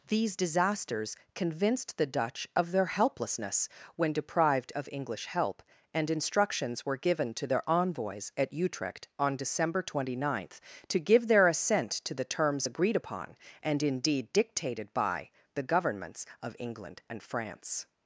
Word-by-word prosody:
These 215 -2 +1
disasters 180 - 0 0.2
convinced 205 +8 0
the 155 - +2
Dutch 135 -2 -3
of 175 0 +2
their 190 0 +4
helplessness 220 +9 +1 0.3
when 165 -2 +1
deprived 150 -4 +2
of 145 -1 -5
English 135 -4 -5
help; - - -2 0.3
and 160 0 0
instructions 160 - +1
were 135 -1 0
given 150 -4 0
to - - -4
their 130 +4 0
envoys 160 - 0
at 135 -1 0
Utrecht, 180 +5 -4
on 140 -1 +2
December 160 +7 0
twenty 130 -5 -3
ninth, 145 0 -3 0.3
to 185 - +1
give 230 +7 +6
their 200 -5 +9
assent 195 +5 +2
to - - -2
the 130 -1 -3
terms 140 -3 +1
agreed 175 - +2
upon - - -6 0.3
and 150 -1 0
indeed 135 -3 +1
dictated 150 - 0
by - - -1 0.2
the 140 - -2
governments 135 - -1 0.2
of - - -7
England 115 -3 -9
and - - -9
France. - - -5
155 Hz, 150 wpm, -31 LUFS, 135-185 Hz, 0.3 s, their